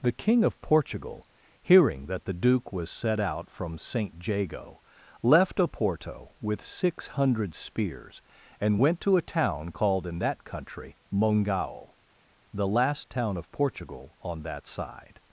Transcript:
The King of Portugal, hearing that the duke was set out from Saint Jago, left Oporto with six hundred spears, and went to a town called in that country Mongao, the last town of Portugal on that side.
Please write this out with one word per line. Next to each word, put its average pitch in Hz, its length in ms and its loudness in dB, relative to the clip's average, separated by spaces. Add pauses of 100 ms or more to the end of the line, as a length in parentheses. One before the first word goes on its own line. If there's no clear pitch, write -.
The 127 80 4
King 233 320 2
of 135 180 0
Portugal, - 640 0 (340)
hearing 101 460 6
that 90 180 -4
the 98 80 -4
duke 120 400 2
was 85 160 -4
set 110 300 -2
out 85 320 -4
from 82 260 -6
Saint 104 380 -4 (100)
Jago, 98 560 -4 (400)
left 160 360 4
Oporto 90 720 -2 (120)
with 107 240 -2
six - 440 -4
hundred 110 440 0
spears, - 720 -6 (360)
and 104 220 2
went 160 220 2
to 196 160 4
a 165 40 2
town 85 500 -2
called 95 340 0
in 85 140 -4
that 131 260 -2
country - 500 -10 (160)
Mongao, 101 800 0 (640)
the 98 140 0
last 123 420 0
town 113 260 -2
of 90 160 -8
Portugal 71 680 -6
on 82 220 -6
that 76 220 -8
side. - 540 -10 (120)